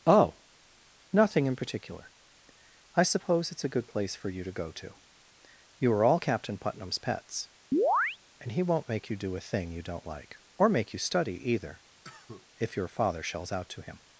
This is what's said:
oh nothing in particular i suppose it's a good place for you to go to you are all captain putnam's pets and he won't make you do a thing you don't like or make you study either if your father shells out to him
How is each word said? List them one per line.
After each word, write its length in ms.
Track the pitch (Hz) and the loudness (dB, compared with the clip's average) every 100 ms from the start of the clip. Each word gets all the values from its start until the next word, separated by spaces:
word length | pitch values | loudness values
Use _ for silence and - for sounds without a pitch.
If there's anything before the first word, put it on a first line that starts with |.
| 160 | 8
oh 300 | 202 82 - - - - - - - - | 8 6 0 -20 -20 -20 -20 -20 -20 0
nothing 320 | 196 214 160 | 4 4 4
in 100 | 135 | 2
particular 560 | 127 123 107 - 85 - _ - - - - - - - | 0 -4 -8 -8 -14 -14 _ -20 -20 -20 -20 -20 -20 -2
i 80 | - | 2
suppose 480 | 180 190 - 170 170 | 4 2 2 2 0
it's 120 | - | -4
a 60 | 131 | -2
good 180 | 127 110 | -2 -2
place 280 | 107 98 | -4 -4
for 140 | - 101 | -4 -6
you 140 | 92 | -6
to 80 | 92 | -6
go 200 | 92 82 | -6 -8
to 220 | - - - - - - - - - - - | -8 -14 -16 -20 -20 -20 -20 -20 -20 -20 0
you 120 | 127 | 2
are 100 | 104 | 6
all 160 | 113 170 | 6 4
captain 380 | - 117 - 101 | 2 -2 -2 -4
putnam's 400 | 107 - 92 - | -4 -6 -8 -4
pets 520 | - - - - - - - 311 523 906 1077 960 - - | -4 -4 -6 -10 -10 -16 -2 2 4 2 0 -6 -20 -14
and 120 | 120 | -6
he 100 | 120 | -2
won't 260 | 180 165 - | 0 0 0
make 200 | 110 - | -6 -4
you 80 | 104 | -6
do 180 | 98 | -4
a 60 | 92 | -6
thing 300 | - 107 85 | -4 -4 -4
you 100 | 85 | -8
don't 260 | 85 85 85 | -8 -10 -10
like 300 | 76 - - - - | -12 -14 -20 -20 2
or 100 | 214 | 4
make 240 | 156 101 | 4 0
you 60 | - | -6
study 520 | - 180 147 92 101 | -2 -2 -2 -4 -2
either 320 | 113 73 - - - - - - 90 - - | -2 -2 -16 -20 -20 -20 -20 -18 -18 -20 -6
if 180 | 113 - | -4 -4
your 120 | 90 | -6
father 340 | - 107 82 | 0 -2 0
shells 300 | - 82 87 | -6 -8 -6
out 160 | 95 87 | -6 -6
to 100 | - | -12
him 200 | - - - | -14 -16 -20